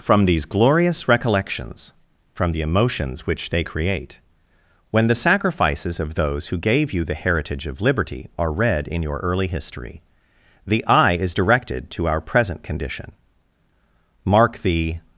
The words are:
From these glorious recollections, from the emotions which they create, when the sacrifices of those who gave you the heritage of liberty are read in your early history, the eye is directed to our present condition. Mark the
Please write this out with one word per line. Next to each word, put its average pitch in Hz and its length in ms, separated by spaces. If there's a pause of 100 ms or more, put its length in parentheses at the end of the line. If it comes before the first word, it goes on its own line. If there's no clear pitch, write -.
From 104 240
these 82 200
glorious 156 640
recollections, 101 840 (400)
from 87 200
the 80 100
emotions 82 640
which - 240
they 85 140
create, 78 560 (720)
when 113 160
the 117 140
sacrifices 160 800
of 78 140
those 73 340
who - 80
gave 120 380
you 85 100
the 76 160
heritage 78 460
of 73 160
liberty 110 560
are 82 120
read 82 380
in 82 140
your 73 160
early 90 280
history, 73 560 (640)
the 107 220
eye 120 300
is 87 160
directed 95 580
to 82 160
our 78 140
present 101 420
condition. - 480 (1120)
Mark 110 340
the 82 400 (180)